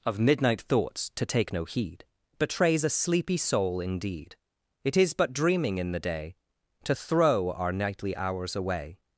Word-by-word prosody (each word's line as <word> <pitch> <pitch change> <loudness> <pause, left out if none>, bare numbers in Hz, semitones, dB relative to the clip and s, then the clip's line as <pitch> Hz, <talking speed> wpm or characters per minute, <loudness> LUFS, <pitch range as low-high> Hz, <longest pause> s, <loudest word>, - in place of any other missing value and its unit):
Of 115 -4 -2
midnight 120 -2 +3
thoughts - - 0
to - - -3
take - - 0
no 85 -1 -3
heed - - -6 0.3
Betrays 160 +1 +3
a 155 - +2
sleepy 175 +3 +2
soul 95 - +1
indeed; 90 -2 -6 0.5
It 135 - 0
is 190 -3 +6
but 130 - +1
dreaming 160 - +1
in 90 -1 -3
the 90 - -3
day, 80 0 -6 0.5
To - - +1
throw 160 - +3
our 90 0 -3
nightly 100 0 -3
hours 95 -1 -4
away. 90 -3 -5
100 Hz, 165 wpm, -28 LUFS, -, 0.5 s, is